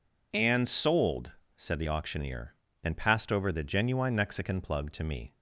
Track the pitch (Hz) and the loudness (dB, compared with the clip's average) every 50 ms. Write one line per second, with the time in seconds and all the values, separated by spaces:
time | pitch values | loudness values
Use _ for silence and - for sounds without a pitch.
0 | _ _ _ _ _ _ - 202 110 117 123 123 123 120 - - - 151 170 170 | _ _ _ _ _ _ -2 2 2 4 4 4 2 2 0 2 2 4 4 4
1 | 123 87 69 62 60 65 - - _ _ _ _ - - 85 73 80 76 76 78 | 4 4 2 -2 -6 -10 -16 -18 _ _ _ _ -4 -4 -2 0 0 0 0 -2
2 | 76 - - 78 73 69 64 60 57 - _ _ _ _ _ _ - 82 80 - | -2 -4 -4 -4 -4 -4 -6 -8 -10 -12 _ _ _ _ _ _ -4 -4 -4 0
3 | - 110 110 110 - - 110 101 95 98 82 80 76 73 - 98 110 123 127 131 | 4 4 4 4 2 0 0 0 2 0 -2 -2 -4 0 0 2 2 2 0 0
4 | 131 131 120 104 104 - - - - - 95 92 - - 78 71 73 76 - - | 0 0 2 0 0 0 -2 -6 -4 -2 -4 -4 -2 -2 -2 -2 -2 -4 -6 -6
5 | 80 78 73 62 58 - _ _ | -4 -4 -4 -6 -8 -12 _ _